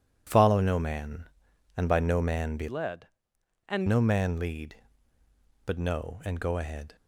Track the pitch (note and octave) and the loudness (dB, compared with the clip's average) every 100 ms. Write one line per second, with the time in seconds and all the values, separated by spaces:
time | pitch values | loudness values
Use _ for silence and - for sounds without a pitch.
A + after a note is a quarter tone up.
0 | _ _ - A2 G#2+ G2+ F#2+ F2 D#2+ D2+ | _ _ 2 6 6 6 2 0 -2 -4
1 | D2 D#2 E2 _ _ _ _ - F2 E2+ | -8 -12 -16 _ _ _ _ -4 2 2
2 | E2+ F2 E2+ E2 D#2 D#2 D#2 C#3 C#3 E2+ | 4 2 2 -2 -4 -6 -8 -6 -8 -10
3 | - _ _ _ _ _ - G2 F#2+ A#2 | -18 _ _ _ _ _ -6 -2 2 4
4 | A2+ G2+ F#2 E2+ E2+ D#2 D2+ - _ _ | 4 2 0 -2 -4 -6 -12 -16 _ _
5 | _ _ _ _ _ _ - E2+ F2 D#2+ | _ _ _ _ _ _ -8 -4 -2 -2
6 | D#2+ E2+ - E2+ E2+ F2 D#2 D#2 D2 - | -6 -10 -6 -4 -2 -2 -4 -8 -12 -18